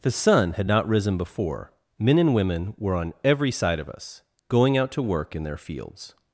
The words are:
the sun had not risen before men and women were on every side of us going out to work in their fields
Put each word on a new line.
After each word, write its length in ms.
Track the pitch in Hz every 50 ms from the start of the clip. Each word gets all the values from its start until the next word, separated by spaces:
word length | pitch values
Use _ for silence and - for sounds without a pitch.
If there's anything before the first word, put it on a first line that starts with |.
the 100 | - 135
sun 420 | 120 - - 220 208 139 98 85 82
had 140 | - 98
not 220 | 95 104 110 -
risen 300 | 110 110 107 98 104 95
before 560 | 87 87 - - - 101 80 69 50 50 - _ _ _ _ _
men 200 | _ 110 120 147
and 160 | 170 170 156 127
women 400 | 107 98 92 87 85 87 98 -
were 180 | - 104 98 92
on 160 | 87 82 82 - _
every 300 | - 135 147 139 147 131
side 280 | - - - 87 85 78
of 100 | 73 -
us 320 | - - - - - - _ _ _ _ _
going 300 | _ 123 120 127 135 135
out 140 | 131 131 135
to 100 | - 147
work 340 | 127 107 90 78 76 - -
in 80 | 82 78
their 140 | 76 73
fields 580 | - - - 78 64 50 50 - - - - _ _ _ _